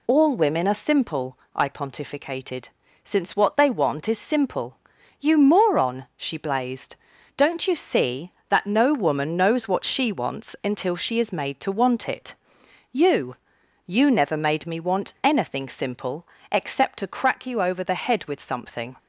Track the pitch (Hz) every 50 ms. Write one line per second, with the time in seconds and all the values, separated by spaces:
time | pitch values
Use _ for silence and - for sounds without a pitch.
0 | _ - 262 302 311 311 262 185 160 147 156 165 175 196 208 - - - 302 285
1 | 240 - 160 135 127 131 - _ _ _ _ - 147 139 _ - 143 139 - -
2 | 143 - - 139 - - 135 131 131 - 131 127 - - _ _ _ _ _ _
3 | _ - - 196 170 - - 202 208 - - - 294 285 226 156 143 127 120 151
4 | - 214 226 - - - 311 294 285 254 - 139 117 120 _ _ _ _ _ _
5 | _ _ _ _ - 294 320 302 285 269 320 381 453 440 330 185 135 127 123 131
6 | 131 _ _ _ - - 165 151 - 156 139 135 127 127 131 131 - - - _
7 | _ _ _ _ _ _ _ - 285 320 339 339 - 381 349 - - - - 220
8 | 151 123 120 135 165 180 _ _ _ _ 196 175 - 202 202 214 240 277 302 262
9 | 202 160 143 139 139 156 165 180 185 202 233 254 - - 185 - - - - -
10 | 262 233 190 135 120 127 127 143 - - - - - 202 208 - - 185 175 170
11 | - - 226 226 233 - 185 160 143 139 143 _ - 196 196 202 247 254 240 220
12 | - - - - _ - - _ _ _ _ _ _ _ - _ _ _ - 254
13 | 330 381 311 185 131 123 127 _ _ _ _ _ _ _ _ _ _ - 175 226
14 | 285 294 247 175 143 - 160 156 156 151 156 151 - 170 165 165 160 180 185 196
15 | 196 - - _ - 277 311 262 165 - - 135 135 131 - - 143 127 123 -
16 | - 127 135 170 - _ _ _ - - - 208 - - - - 269 - - -
17 | - - - - - 262 - - - 254 247 220 180 180 185 175 185 - 185 -
18 | - - 240 196 - - 143 - - - 135 120 120 - - 123 117 123 120 -
19 | _